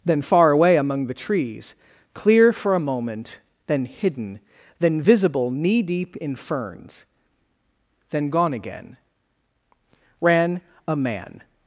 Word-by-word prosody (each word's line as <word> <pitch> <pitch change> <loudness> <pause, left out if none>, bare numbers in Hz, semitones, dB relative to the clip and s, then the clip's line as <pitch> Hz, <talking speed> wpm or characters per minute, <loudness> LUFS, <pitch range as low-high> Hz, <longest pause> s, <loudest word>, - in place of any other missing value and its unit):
Then, 165 -4 +1
far 165 +2 +5
away 170 +4 +5
among 140 -2 -1
the 130 - -7
trees, 130 - -5 0.4
clear 225 +2 +6
for 200 -3 -2
a 180 - +1
moment, 120 -6 -6 0.3
then 145 -4 -1
hidden, 125 - -6 0.4
then 165 -2 +1
visible 170 - +3
knee 175 - 0
deep 180 -1 -5
in 140 -4 -7
ferns, - - -9 1.1
then 145 -1 -2
gone 165 -1 +1
again, 110 -6 -12 1.2
ran 170 +1 +2 0.3
a 155 - -1
man. 120 -9 -6
155 Hz, 125 wpm, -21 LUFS, 130-180 Hz, 1.2 s, clear